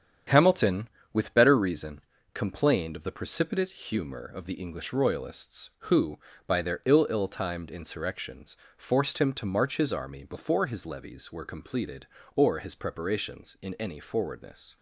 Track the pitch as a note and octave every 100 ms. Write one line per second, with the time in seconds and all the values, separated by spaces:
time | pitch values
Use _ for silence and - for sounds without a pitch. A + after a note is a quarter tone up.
0 | _ _ - C#3 F3 F3+ G#2 F#2 A2+ _
1 | _ G#2+ - - B2 C3+ F#2+ D#2 D#2 D2
2 | _ _ _ - G2+ - D3 A2 D#2+ D#2+
3 | F#2+ - - - E3 F#3 F#3 - - G#2
4 | D#2 B1+ - - E2 F2+ F2+ D#2+ - C3
5 | C3 D#2+ C2+ - - - - _ - E3+
6 | E2 - - - - F2+ F2 E2+ - D3+
7 | D3+ A2 G2 - F#2 F2 E2 E2+ D#2 -
8 | E2+ - - C2+ D2 - - _ - B2+
9 | C#3+ - C#3 - G2 F#2+ C3+ - D3+ E2+
10 | C2+ C#2 - E2+ - F3 E3+ A#2+ - C3+
11 | - - - E2 - - - B2+ E2 C2+
12 | - - - - C3+ D#2+ - - F2+ -
13 | E2+ G#2 - - - - F#2+ - G#2+ D2
14 | - A#2 E2+ B1 G1+ - - -